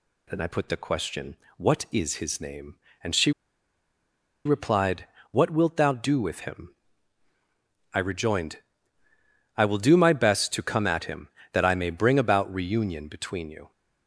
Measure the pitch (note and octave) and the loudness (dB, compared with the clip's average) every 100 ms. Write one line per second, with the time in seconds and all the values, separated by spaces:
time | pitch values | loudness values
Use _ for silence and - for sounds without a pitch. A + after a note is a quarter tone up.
0 | _ _ _ - E2 - - E2 - E2+ | _ _ _ -4 -2 -4 -4 -6 -2 -4
1 | - - C#2 - _ _ F#2 D#3 - G#2+ | -4 -8 -10 -14 _ _ 0 0 -2 -4
2 | D#2+ - D#2 - C#2+ C#2+ D2 - _ _ | -4 -6 -8 -8 -10 -12 -16 -20 _ _
3 | E2+ - - D3 _ _ _ _ _ _ | -4 0 0 0 _ _ _ _ _ _
4 | _ _ _ _ D3 C#3+ - G#2 F#2+ F2+ | _ _ _ _ -2 0 2 2 2 -2
5 | - _ _ A2+ E3+ D#3+ E3 D#3+ D3 B2+ | -8 _ _ 2 2 2 2 4 2 2
6 | B2 C#3+ F#2+ - - - E2+ _ _ _ | -2 0 -2 -6 -12 -12 -18 _ _ _
7 | _ _ _ _ _ _ _ _ _ G2+ | _ _ _ _ _ _ _ _ _ -2
8 | F#2 F#2 A2+ G2+ D#2+ - _ _ _ _ | -2 -2 0 0 -2 -12 _ _ _ _
9 | _ _ _ _ _ - G#2 G2+ A#2 F3 | _ _ _ _ _ 0 0 2 6 6
10 | E3+ C#3+ A2 G2+ - - - A2+ G2+ E2 | 6 4 2 2 -2 -4 -2 0 0 0
11 | - D2+ D2+ _ - F#2 F#2 F#2 F2 E2+ | -4 -12 -14 _ -2 2 2 2 -2 2
12 | A2 C#3 A2 G2 G2 F#2+ F2+ A2+ G#2 D#2+ | 2 4 4 2 0 -4 -2 -2 -2 -6
13 | D2+ - - F#2+ D#2 D#2 - _ _ _ | -10 -12 -8 -8 -8 -14 -20 _ _ _